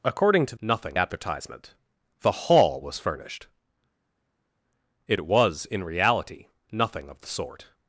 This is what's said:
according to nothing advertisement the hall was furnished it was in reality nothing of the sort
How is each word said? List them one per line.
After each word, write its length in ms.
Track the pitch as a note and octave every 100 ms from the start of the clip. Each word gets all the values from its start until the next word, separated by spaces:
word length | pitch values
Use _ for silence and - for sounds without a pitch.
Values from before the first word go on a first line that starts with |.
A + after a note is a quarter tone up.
according 440 | C3+ - G#3 G3 C#3
to 80 | A#2
nothing 380 | A2+ A2+ - F2+
advertisement 760 | F2+ - - D2 - B1 - _ _ _ _ _
the 100 | A2
hall 500 | - - E3+ F2 C2+
was 180 | C#2+ -
furnished 480 | - C#2+ - - - _ _ _ _ _ _ _ _ _ _ _ _ _ _ _ -
it 180 | G2
was 400 | D#2+ A2 A2+ D2+ -
in 160 | G2+
reality 640 | E2+ E2+ G#2 A2+ - - - _ _
nothing 380 | A2 A2+ - C#2+
of 120 | -
the 60 | -
sort 400 | - B1+ B1+ - _